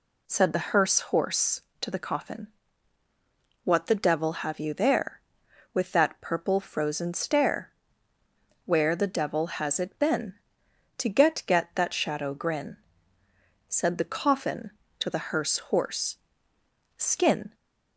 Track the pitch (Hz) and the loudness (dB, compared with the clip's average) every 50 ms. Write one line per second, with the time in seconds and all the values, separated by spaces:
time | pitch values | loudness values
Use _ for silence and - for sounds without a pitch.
0 | _ _ _ _ _ _ - - 190 170 - 165 - - - 208 190 190 - - | _ _ _ _ _ _ 2 2 2 2 2 -2 -4 2 2 2 4 4 0 -2
1 | - - - 165 - - - - - - - - _ _ _ _ - - 180 180 | 0 2 0 0 0 0 -2 -2 -2 -2 -4 -6 _ _ _ _ -8 -6 -6 -6
2 | - - 165 147 - - - - - - _ _ _ _ _ _ _ _ _ _ | -4 -4 -4 -4 -4 -8 -10 -10 -10 -14 _ _ _ _ _ _ _ _ _ _
3 | _ _ _ _ _ _ _ _ _ _ _ _ _ - 175 165 - - 220 208 | _ _ _ _ _ _ _ _ _ _ _ _ _ 2 2 2 4 0 -2 2
4 | - 185 165 151 160 160 165 - - 160 151 - 156 156 147 - 202 269 262 - | 4 2 2 2 0 -2 -2 -4 -6 -6 -6 -4 -4 -4 -2 2 2 2 2 2
5 | - - - - _ _ _ _ _ _ _ - _ _ _ 185 180 - - 175 | 0 -4 -10 -14 _ _ _ _ _ _ _ -20 _ _ _ -2 -2 2 4 2
6 | 156 - - _ - - 165 170 _ - 190 196 - - - 160 151 151 151 - | 2 2 0 _ -6 -4 -4 -2 _ 2 0 0 0 -2 -4 -2 -2 -2 -2 -2
7 | 175 175 175 - - - - 294 285 - - - 175 _ _ _ _ _ _ _ | -4 -4 -4 -6 -2 2 2 4 4 4 0 -2 -8 _ _ _ _ _ _ _
8 | _ _ _ _ _ _ _ _ _ _ _ _ _ - 175 160 151 156 170 170 | _ _ _ _ _ _ _ _ _ _ _ _ _ 2 2 4 4 2 2 0
9 | 202 190 196 175 151 151 - 156 160 170 - - 156 147 - - 180 185 _ _ | -2 -2 0 -2 -2 0 0 -2 -2 -2 -2 -4 -2 -2 -2 -2 -4 -6 _ _
10 | 285 311 277 - - 185 - _ _ _ _ _ _ _ _ _ _ _ _ - | 0 0 2 0 -2 -8 -12 _ _ _ _ _ _ _ _ _ _ _ _ -4
11 | - 226 196 - 285 320 320 - - - 185 170 - _ _ - 180 170 - - | -4 0 4 4 4 4 4 -2 -2 2 2 2 2 _ _ -2 -2 -2 -2 -4
12 | - 165 151 143 147 139 139 143 - 165 160 147 143 - - _ _ _ _ _ | -4 -4 -4 -4 -4 -6 -6 -4 -4 -4 -2 -2 -6 -10 -14 _ _ _ _ _
13 | _ _ _ _ _ _ _ _ _ _ _ _ _ _ - - - 175 175 170 | _ _ _ _ _ _ _ _ _ _ _ _ _ _ -4 0 0 0 0 0
14 | 165 - - - - 294 277 277 - 156 143 - - - _ _ _ _ _ _ | -4 -4 -4 0 2 2 2 2 0 -6 -6 -6 -10 -14 _ _ _ _ _ _
15 | - 175 - 160 - - - 160 - - - - - - 233 175 143 - - - | -6 -4 -4 -4 -4 -2 -4 -2 -2 -2 -4 -4 -2 2 2 2 2 0 -6 -6
16 | - - - _ _ _ _ _ _ _ _ _ _ _ _ _ _ _ _ - | -6 -6 -8 _ _ _ _ _ _ _ _ _ _ _ _ _ _ _ _ -8
17 | - - - - 359 302 190 - - 220 _ _ _ _ _ _ _ _ _ | -4 -4 0 2 4 2 2 2 -4 -12 _ _ _ _ _ _ _ _ _